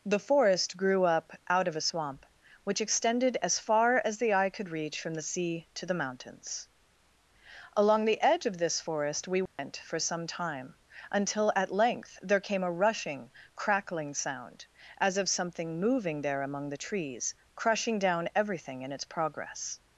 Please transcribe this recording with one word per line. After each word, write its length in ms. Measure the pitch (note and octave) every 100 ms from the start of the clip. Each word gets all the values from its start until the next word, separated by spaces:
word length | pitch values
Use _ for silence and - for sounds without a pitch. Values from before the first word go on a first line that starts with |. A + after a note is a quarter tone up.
The 220 | G3+ G3+
forest 520 | - C#4+ A3 F#3 - F3+
grew 260 | F#3+ F#3+
up 280 | F3+ E3 - - -
out 200 | F3+ F3+
of 80 |
a 120 | D#3
swamp, 400 | - E3+ D3 C3+ - _ _ -
which 180 | - G3+
extended 560 | G#3+ - A#3 A#3+ B3+ A#3
as 160 | F3 -
far 420 | - A3 A#3 B3
as 180 | A3+ G#3+
the 140 | A#3
eye 160 | F#3+ G3
could 200 | - F#3
reach 320 | D#3+ D3+ -
from 140 | E3+
the 120 | D#3+ -
sea 400 | F#3 F3 E3 -
to 100 | - F3
the 140 | F3
mountains. 680 | C3+ B2+ - - - - - _ _ _ _ _ _ _ - - -
Along 300 | - G#3 G#3+
the 160 | A3 A3
edge 260 | B3 F4 A#3+
of 120 | F3
this 220 | E3 -
forest 460 | - D#3 D3 D3+ -
we 160 | F#3
went 360 | F#3 - D3 -
for 200 | - E3
some 300 | - E3+ E3
time, 480 | - F3 C3+ B2+ - _ - -
until 400 | G3+ G3 G#3+ G#3+ F#3+
at 160 | F#3+
length 440 | F#3+ A#3+ G#3 - -
there 180 | F#3 G3+
came 220 | F#3+ G3
a 80 | F3+
rushing, 600 | E3+ G#3 G#3+ E3+ C#3 B2 - - -
crackling 580 | - G3+ - E3+ D3
sound, 520 | - D#3 C3 G#2+ - - _ - -
as 180 | G3 F#3+
of 120 | F#3
something 520 | - F3+ - E3 E3
moving 400 | G3+ C4 F#3 D3
there 220 | C#3+ C#3
among 260 | C#3 C#3+ C#3+
the 160 | C#3+
trees, 500 | - G3+ D3 A#2 - - _ -
crushing 420 | A3+ A3 - G#3+
down 300 | F#3 E3+ E3+ G3+
everything 460 | G#3+ E3+ - C3
in 100 | C3
its 120 | C#3
progress. 760 | - - D#3 D3 - - - - _